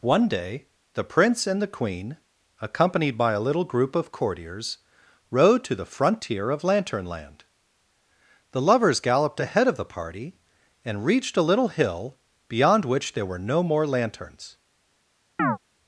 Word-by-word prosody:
One 235 +4 +3
day - - -6 0.3
the - - -2
Prince 240 0 +3
and 195 0 -1
the 205 -1 -4
Queen, 110 - -6 0.4
accompanied 160 -7 0
by 115 -2 +3
a 100 - -1
little 145 - 0
group 130 -3 -1
of 170 -2 -2
courtiers, 95 +7 -6 0.5
rode - - +6
to - - -3
the - - -9
frontier 110 0 -1
of 150 +3 -3
Lantern 190 - 0
Land. 80 -4 -13 1.1
The 130 - -2
lovers 220 - +5
galloped 145 +4 +1
ahead - - +2
of - - +2
the - - -7
party 95 - -11 0.5
and 110 +1 -6
reached 255 +5 +1
a 180 - +5
little 195 +9 +3
hill 105 - -3 0.3
beyond 190 - +4
which 130 +2 -1
there 100 - -4
were 90 -1 -8
no 130 - 0
more 155 -3 +1
lanterns. 120 -6 -5
135 Hz, 150 wpm, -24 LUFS, -, 1.1 s, rode